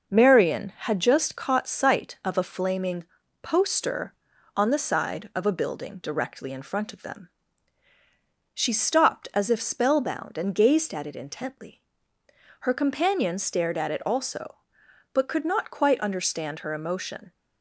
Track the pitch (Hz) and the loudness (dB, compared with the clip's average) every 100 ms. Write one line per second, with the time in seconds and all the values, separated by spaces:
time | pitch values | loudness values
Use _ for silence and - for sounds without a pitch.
0 | _ 196 254 262 175 120 196 - - 202 | _ 6 8 8 6 0 -6 -8 -4 2
1 | 233 302 - - - 262 - - 269 196 | 4 4 2 -6 0 0 0 0 2 2
2 | - - 190 185 175 - 185 190 185 175 | -2 -6 -2 -2 -2 -4 -2 -2 -4 -6
3 | 170 _ _ _ - 339 392 - - - | -10 _ _ _ 0 2 2 0 -2 -4
4 | 185 _ _ _ _ - 208 285 - 160 | -8 _ _ _ _ 0 2 0 0 -2
5 | - - 214 - 196 180 147 - - 180 | -2 -6 -6 -2 -2 -2 -4 -4 -10 -10
6 | - 143 127 - 131 131 - 202 214 - | -6 -4 -4 -6 -10 -10 -6 -6 -6 -10
7 | - - 170 _ _ _ _ _ _ _ | -12 -14 -18 _ _ _ _ _ _ _
8 | _ _ _ _ _ - - 214 - 320 | _ _ _ _ _ -4 -2 -2 2 4
9 | 330 - - 202 202 220 - - 247 302 | 4 2 -4 -2 2 0 -2 -2 2 2
10 | 226 131 - 156 190 190 226 311 - 165 | 0 -6 -8 -4 -2 4 6 4 0 -6
11 | 147 143 139 - 262 - - _ _ _ | -8 -10 -12 -10 -10 -10 -20 _ _ _
12 | _ _ _ _ - - - 254 285 269 | _ _ _ _ -20 -4 -2 2 0 2
13 | 349 403 185 185 - 180 170 165 151 151 | 0 2 0 -2 -2 0 0 -2 -2 -2
14 | - 254 - - - - _ _ _ _ | -2 -2 -2 -8 -12 -16 _ _ _ _
15 | _ 262 262 320 311 381 - - 285 277 | _ 0 2 -2 0 -2 -4 0 2 2
16 | 208 185 - - 151 156 156 156 165 185 | 0 -2 -4 -4 -6 -6 -6 -6 -4 -6
17 | - - - _ _ _ | -6 -12 -16 _ _ _